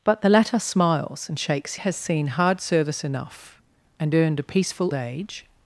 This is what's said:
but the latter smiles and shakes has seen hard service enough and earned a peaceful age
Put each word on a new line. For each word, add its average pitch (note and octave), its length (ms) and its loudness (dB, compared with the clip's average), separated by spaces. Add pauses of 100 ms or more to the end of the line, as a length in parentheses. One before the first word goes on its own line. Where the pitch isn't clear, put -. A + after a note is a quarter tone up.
but G#3+ 180 2
the G3+ 80 4
latter A3 300 4
smiles E3 680 0
and D3+ 80 -6
shakes - 380 -4
has F#3 220 -4
seen D3+ 320 -2
hard F3+ 320 2
service D#3 420 -2
enough - 580 -10 (380)
and D3+ 160 0
earned D#3+ 240 4
a C#3+ 40 -6
peaceful - 500 -2
age C3+ 540 -8 (180)